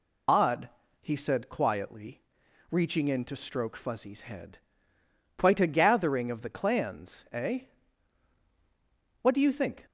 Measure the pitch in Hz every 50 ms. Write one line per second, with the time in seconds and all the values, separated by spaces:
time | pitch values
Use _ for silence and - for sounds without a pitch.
0 | _ _ _ _ _ - 151 202 190 131 123 - - - _ _ _ _ _ _
1 | _ - 151 139 - - 139 123 120 _ - - 147 113 107 101 98 - - 110
2 | 104 117 139 _ _ _ _ _ _ _ _ _ _ _ 160 180 175 - - 160
3 | 143 143 135 127 120 - 143 - - - - 131 117 113 - - - 127 117 110
4 | - 101 101 - - - 113 90 87 87 92 - _ _ _ _ _ _ _ _
5 | _ _ _ _ _ _ _ - - 180 202 196 190 165 135 160 165 202 233 214
6 | 170 151 139 127 120 120 120 110 107 107 - - - 202 247 226 135 101 92 -
7 | 87 - - - - _ - 120 123 170 247 254 254 _ _ _ _ _ _ _
8 | _ _ _ _ _ _ _ _ _ _ _ _ _ _ _ _ _ _ _ _
9 | _ _ _ _ - 247 254 269 277 294 262 294 277 156 98 - - _